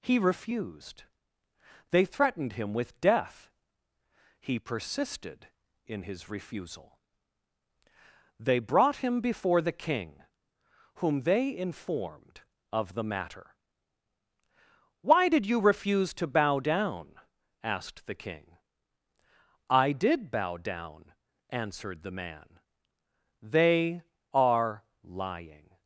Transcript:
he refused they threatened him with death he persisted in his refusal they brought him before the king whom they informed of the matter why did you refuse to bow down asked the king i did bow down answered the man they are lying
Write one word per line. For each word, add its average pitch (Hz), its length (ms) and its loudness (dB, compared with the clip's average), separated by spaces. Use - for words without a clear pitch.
he 254 160 2
refused 180 840 -2
they 180 140 6
threatened 143 480 -2
him 104 200 -4
with 120 280 -4
death - 480 0
he 127 180 -4
persisted - 920 -8
in 104 180 -8
his 90 280 -12
refusal 95 720 -12
they 123 200 2
brought 202 380 4
him 240 240 0
before 180 400 2
the 160 100 -2
king 90 500 -6
whom 147 260 0
they 220 340 0
informed 151 840 -6
of 104 220 -2
the 110 100 -4
matter 95 520 -8
why 339 280 6
did 269 160 4
you 233 140 2
refuse 196 560 2
to 170 120 -2
bow 143 320 2
down 131 600 -4
asked 104 420 -6
the 104 100 -8
king 82 420 -14
i 131 240 4
did 214 380 0
bow 92 260 -2
down 85 580 -10
answered 101 540 -8
the 92 140 -10
man 82 420 -14
they 165 640 2
are 117 500 2
lying 87 680 -10